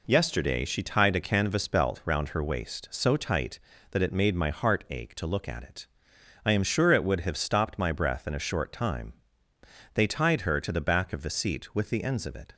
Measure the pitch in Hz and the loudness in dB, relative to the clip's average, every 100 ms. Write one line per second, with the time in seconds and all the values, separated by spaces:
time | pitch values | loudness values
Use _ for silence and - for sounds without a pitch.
0 | - 139 160 92 71 62 65 - - 107 | 4 4 4 0 0 0 -2 -4 -2 4
1 | 101 90 - 101 104 101 - 95 64 - | 4 4 2 0 2 0 0 2 2 -2
2 | - 76 73 80 76 65 55 - - - | -2 -2 0 -2 -2 -4 -6 -12 -12 -2
3 | - 147 - 87 58 - _ - - 98 | 0 0 0 -2 -2 -10 _ -20 -6 0
4 | 92 95 104 90 76 76 120 104 - 62 | 0 2 2 2 -2 0 0 0 -2 -10
5 | 58 - 82 98 - 57 - - - _ | -10 -8 -4 -4 -4 -10 -12 -18 -20 _
6 | _ - - - - 104 - - 175 135 | _ -20 -20 -4 2 2 2 4 6 4
7 | 87 95 87 76 - 104 107 - 87 76 | 4 0 -2 -4 0 0 0 -2 -2 0
8 | 71 64 - 73 - 85 - - 117 64 | -2 -2 -6 -6 -4 -4 -4 -4 -4 -4
9 | 55 - _ _ _ _ - - - - | -8 -16 _ _ _ _ -20 -20 -6 0
10 | 107 - 165 151 90 73 - 85 76 87 | 0 2 2 2 2 0 0 -2 2 2
11 | 92 78 78 - 107 78 - 104 107 113 | 0 -4 -4 -4 -2 -4 -4 -4 -2 -2
12 | 131 123 80 60 - | -2 -4 -4 -10 -14